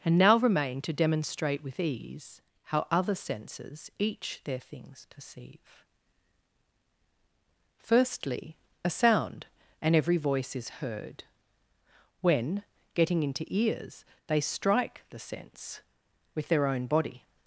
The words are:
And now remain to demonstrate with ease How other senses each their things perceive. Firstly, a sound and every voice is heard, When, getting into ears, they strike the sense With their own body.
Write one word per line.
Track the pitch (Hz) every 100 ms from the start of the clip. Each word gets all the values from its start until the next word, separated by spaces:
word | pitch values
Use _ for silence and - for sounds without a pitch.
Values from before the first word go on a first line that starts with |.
And | 170 170
now | 190 226
remain | 240 170 139 131
to | 151
demonstrate | 147 160 156 143 - 151 143
with | 143 -
ease | 170 123 123 135 - - _ _
How | - 151 -
other | 170 185
senses | 190 - 110 - - - 151 - -
each | 214 - - -
their | - 127
things | - 131 127 135 -
perceive. | - - - 123 - _ - _ _ _ _ _ _ _ _ _ _ _ _ _ _ _ _ _ _ _ _
Firstly, | - 233 254 - 139 123 - - _ _
a | 180
sound | - 240 196 101 - - _ _ _
and | 160 165
every | 139 170
voice | 143 135 123 131
is | -
heard, | - 123 107 127 - - _ _ _ _ _ _ _ _ _
When, | 180 139 123 202 - _ _
getting | - 165 175
into | 147 - -
ears, | 190 226 151 - - _ _ -
they | 156
strike | - - 196 220 - - _
the | 127
sense | - 98 - - - - _ _ _ _ _ -
With | 147
their | 156 139
own | 131 123
body. | 151 139 123 _ _